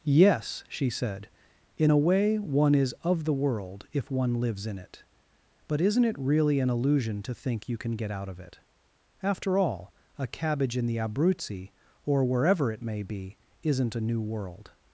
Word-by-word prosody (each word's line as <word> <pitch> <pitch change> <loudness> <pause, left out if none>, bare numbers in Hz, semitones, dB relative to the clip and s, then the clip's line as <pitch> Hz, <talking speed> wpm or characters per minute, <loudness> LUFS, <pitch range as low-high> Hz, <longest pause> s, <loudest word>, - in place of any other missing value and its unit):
"Yes," 165 +7 +5
she 135 -4 -2
said. 105 -3 -5 0.5
"In 155 -1 +5
a 150 - +6
way, 195 +8 +4
one 145 -7 +3
is 135 -3 +2
of 170 -2 +1
the 155 - +1
world 105 -9 -3
if 140 -2 -3
one 130 -2 0
lives 115 -4 -2
in 100 -3 -5
it. 90 - -17 0.7
But 150 0 0
isn't 210 +7 +4
it 225 -2 0
really 145 +1 +3
an 130 -1 +2
illusion 120 -4 +1
to 125 +4 -6
think 115 -3 -5
you 120 -2 -3
can 115 +1 -4
get 110 -2 -4
out 100 -1 -6
of 95 -1 -11
it? 90 -1 -17 0.6
After 195 -1 0
all, 105 - -1 0.3
a 135 - -2
cabbage 140 -3 -2
in 120 -1 0
the 115 -1 -1
Abruzzi, 110 - -1 0.3
or 140 -2 +3
wherever 130 - +3
it 110 - -10
may 110 -3 -5
be, 95 0 -9 0.3
isn't 130 -7 0
a 115 - -2
new 115 +1 -1
world. 105 -3 -7
125 Hz, 185 wpm, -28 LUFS, 110-150 Hz, 0.7 s, a